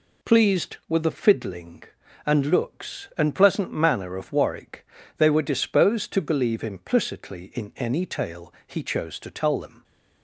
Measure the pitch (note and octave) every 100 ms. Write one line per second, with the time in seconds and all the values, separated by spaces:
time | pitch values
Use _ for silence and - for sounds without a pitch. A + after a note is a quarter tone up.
0 | _ _ - A3+ G#3+ F#3 - - _ D#3+
1 | D#3 - - C#3+ G#2 F2 E2+ D#2+ - _
2 | _ - - D3+ C#3 E3 - _ - -
3 | - - D3+ C#3+ G3 G3 E3 D#3 D#3+ A2+
4 | F#2 F#2 - C#3+ A2+ F2 - - _ -
5 | - _ D#3 D3+ C#3+ C3 - C#3+ F#3 A3+
6 | - G3 D3+ D3 A#2+ A2+ A2+ G2 - A#3+
7 | - G2 - F2+ F#2 - G#2 - A#2 C#3+
8 | F#3 - G2+ E2+ F2 - _ E3+ - -
9 | E2 - G2+ - D3+ B2 D2+ - _ _
10 | _ _